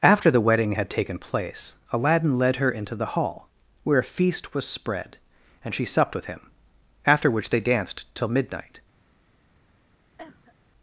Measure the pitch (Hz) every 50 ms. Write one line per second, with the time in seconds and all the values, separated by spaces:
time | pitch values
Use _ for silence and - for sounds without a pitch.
0 | - - 208 202 - 170 127 120 104 113 113 113 110 107 104 107 98 - - 113
1 | 101 - 92 85 - - - 113 92 87 - - - - - _ _ _ - 117
2 | 123 147 165 165 160 156 131 123 127 127 127 127 139 131 - 110 104 - 117 104
3 | 110 - - 175 143 92 - - - _ _ _ _ _ _ _ _ 156 147 131
4 | - - - - 180 180 165 - - - - 143 - - - - _ 120 101 90
5 | - - - - _ _ _ _ _ _ _ _ - 117 98 - 123 - - 160
6 | 143 - - 92 - - 85 85 - - _ _ _ _ _ _ _ _ _ _
7 | _ 143 147 147 - 143 113 110 101 - 131 117 104 123 123 110 95 - - -
8 | - _ _ - 123 107 117 135 131 104 92 - - _ _ - _ _ _ _
9 | _ _ _ _ _ _ _ _ _ _ _ _ _ _ _ _ _ _ _ _
10 | _ _ _ - 330 311 - _ _ 240 _ _ _ _ _ _